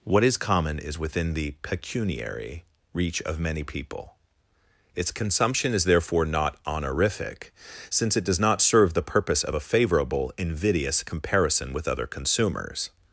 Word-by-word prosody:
What 100 +4 +4
is 125 0 +5
common 80 -6 0
is 75 +2 -8
within 80 +1 -3
the 75 -2 -3
(pecuniary) 95 -3 -6 0.3
reach 85 -1 -2
of 80 +1 -6
many 80 -2 -3
people. 75 +2 -10 0.8
Its 90 -1 -2
consumption 115 +6 +1
is 100 - +4
therefore 85 -2 +3
not 75 -2 -1
honorific, 75 -3 -2 0.4
since 115 -1 +2
it 115 - +1
does 95 -1 +1
not 105 -2 +3
serve 100 -7 +7
the - - +1
purpose - - +1
of - - -4
a - - -1
favorable 65 - +1
invidious 85 -4 0
comparison 65 - 0
with - - -4
other - - -3
consumers. 70 -1 -1
85 Hz, 145 wpm, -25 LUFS, 75-100 Hz, 0.8 s, serve